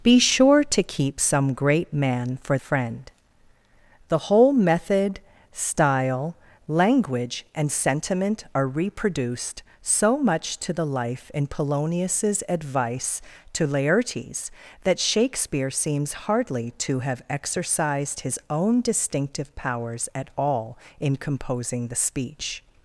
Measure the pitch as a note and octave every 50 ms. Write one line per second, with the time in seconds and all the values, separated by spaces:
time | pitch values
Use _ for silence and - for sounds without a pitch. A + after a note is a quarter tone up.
0 | - A#3 B3 B3 - - - - C4 C4+ C#4+ D4 C#4+ - - - - - - -
1 | C#3 C#3 C#3 - - - D#3 C#3+ C#3 C#3 B2+ - C#3 C#3+ D3 E3 F3 - - D3
2 | C#3 C3 B2 B2 B2 B2 B2+ C3 - - C#3+ B2+ - - D3+ C3+ B2 A#2 A2+ B2
3 | C3 - _ _ _ _ _ _ _ - _ _ _ _ _ _ _ _ _ _
4 | - _ E3 D#3 - - G3+ G#3+ B3 C#4 C#4+ B3+ G3 E3+ D#3+ E3+ - - G3+ G3
5 | G3 G3+ G3 - - _ _ _ _ _ - - - - - - D#3 C#3+ C3+ C3
6 | C3 C3 C3 B2+ C#3+ E3+ E3+ _ - - - _ _ - D3+ E3 F3+ G#3+ C4 C#4
7 | F#3+ C#3+ B2 A#2+ B2 A#2+ - - - _ - D#3+ D3+ C#3+ - - - C#3 C3+ D3+
8 | - - G3 F3+ F#3+ G3+ A3 - - - _ C3+ C3+ C3 C3 D#3 F3 G#3 - -
9 | - G#3 D#3+ D3 B2 A#2+ A#2+ A#2+ - - - - - _ - _ - - - -
10 | G#3+ G#3+ B3+ D4+ C#4+ A3 D#3+ D#3+ - - - - - - E3 E3+ E3 D3 C3+ C3
11 | A#2+ A#2 B2+ - - - - D3+ C#3+ - - - D3+ C#3+ D3 C#3+ D3+ D#3+ E3+ F3
12 | F#3 F#3 - - - G#3 G3+ - - - F3+ E3 D#3 C#3 C3 C3+ B2 A#2 B2 B2+
13 | - - - - - - - - _ - - - E3+ C#3+ C#3 C#3 C3+ D3 F3 A3+
14 | A#3+ - - - - - - - - - - - - - - - - F#3 F3 -
15 | - - - G#3 A#3+ C4+ - - - - - C#3+ C3 C3+ - - - D#3+ D3 C#3+
16 | D3 D3 - - - - G#3 A#3+ B3+ - C3+ A#2+ A#2 A#2+ - - - - C#3 C3
17 | A#2 C#3 B2+ B2 - - C#3 C#3+ - - - F3+ E3+ - - - E3 D3+ C#3+ C#3
18 | C#3+ - - - - C3+ - - _ _ D3+ D#3 F3+ G#3+ A#3+ B3 A#3 A#3 G#3+ -
19 | - - - C#3+ C#3 C#3 - - C#3+ - _ - - C3+ B2 A#2+ A#2 A#2 A#2 A#2
20 | - - _ C3 C3+ - - - C#3 C#3+ C#3 A#2 A2 A#2 B2 - - - - -
21 | - C#3 C#3 - - D3+ C#3+ B2+ - - C3 B2 A#2+ - B2+ B2 A#2+ A#2 A#2+ -
22 | - - _ C#3+ B2+ B2+ D3+ - - - - - _ _ _ _